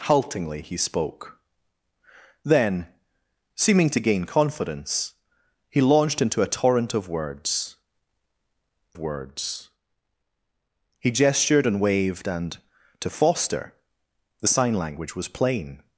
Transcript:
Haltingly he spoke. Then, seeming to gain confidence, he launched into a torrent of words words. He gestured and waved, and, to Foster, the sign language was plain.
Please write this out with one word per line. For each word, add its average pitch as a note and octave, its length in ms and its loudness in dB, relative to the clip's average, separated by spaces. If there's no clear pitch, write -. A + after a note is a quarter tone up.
Haltingly F#2 600 0
he F2 160 -8
spoke. - 600 -4
Then, G#2+ 440 2
seeming F#3 360 4
to - 80 0
gain G#2+ 260 2
confidence, - 880 -2
he D3 100 2
launched D3 420 4
into A2+ 200 0
a F#2+ 60 2
torrent A#2+ 460 0
of G2 140 -2
words D#2 680 -6
words. D2 720 -8
He B2+ 120 2
gestured C#3 560 2
and G2+ 120 0
waved, G2 480 0
and, F2 300 -4
to - 100 -4
Foster, - 640 0
the G#2 60 -2
sign A#2+ 300 2
language D#2 420 -4
was F2+ 120 -8
plain. F#2 540 -4